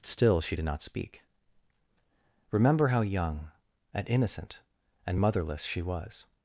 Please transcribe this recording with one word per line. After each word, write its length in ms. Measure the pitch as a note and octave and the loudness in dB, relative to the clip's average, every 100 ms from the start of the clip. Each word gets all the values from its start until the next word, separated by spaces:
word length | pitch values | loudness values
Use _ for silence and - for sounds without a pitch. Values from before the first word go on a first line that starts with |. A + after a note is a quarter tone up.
Still 380 | - - A#2 E2+ | -4 2 4 4
she 140 | - | 0
did 120 | D#2+ D#2+ | -2 -4
not 160 | D2 | -4
speak. 400 | - - - - _ _ _ _ _ _ _ _ _ _ _ _ _ | -8 -8 -10 -14 _ _ _ _ _ _ _ _ _ _ _ _ _
Remember 380 | G#2+ B2+ D#3 C#3+ | 4 4 6 4
how 120 | B2 | 2
young, 500 | G#2 F#2+ E2 D2+ D#2 _ _ _ _ | 0 0 -2 -4 -10 _ _ _ _
and 140 | - - | -8 0
innocent, 520 | A#2+ A#2 - - - _ _ _ _ | 0 0 -4 -12 -18 _ _ _ _
and 160 | - F2+ | -4 0
motherless 440 | G#2 G2+ D#2+ D2 | 2 0 -4 -6
she 180 | - - | -6 -6
was! 440 | F2 F2 C2 - - _ | -6 -6 -8 -16 -20 _